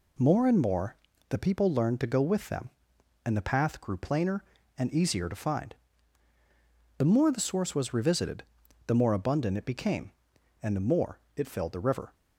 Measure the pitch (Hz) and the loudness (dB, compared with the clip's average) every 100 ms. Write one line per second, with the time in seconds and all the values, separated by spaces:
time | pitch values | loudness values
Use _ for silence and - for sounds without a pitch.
0 | _ - 131 208 254 220 113 90 92 - | _ 2 4 4 4 4 2 0 -2 -8
1 | _ _ _ 110 180 190 196 127 113 123 | _ _ _ -4 -2 0 2 2 0 0
2 | 123 131 143 202 - - 127 _ _ _ | 0 0 0 -2 -4 -10 -10 _ _ _
3 | _ _ 113 104 - 135 151 - - 92 | _ _ -2 -2 0 0 0 -4 -8 -8
4 | - 147 180 196 _ _ _ - 127 156 | -4 -2 0 -4 _ _ _ -6 -2 0
5 | 175 92 87 101 156 147 - - _ _ | 0 -2 -4 -4 -4 -4 -8 -18 _ _
6 | _ _ _ _ _ _ _ _ _ _ | _ _ _ _ _ _ _ _ _ _
7 | 139 233 311 254 - 185 180 147 123 120 | 4 6 4 2 -2 -2 -2 -2 0 0
8 | 127 175 80 - - _ _ _ - 120 | 2 0 -2 -6 -14 _ _ _ 0 4
9 | 120 101 123 151 123 98 - 123 214 117 | 4 2 0 0 0 -2 -4 -4 -4 -4
10 | - _ _ _ _ _ 110 101 98 170 | -8 _ _ _ _ _ -4 -2 2 0
11 | 120 - _ - 139 - 82 90 123 131 | 0 -6 _ -8 -6 -4 -4 -2 -2 -2
12 | - _ _ | -6 _ _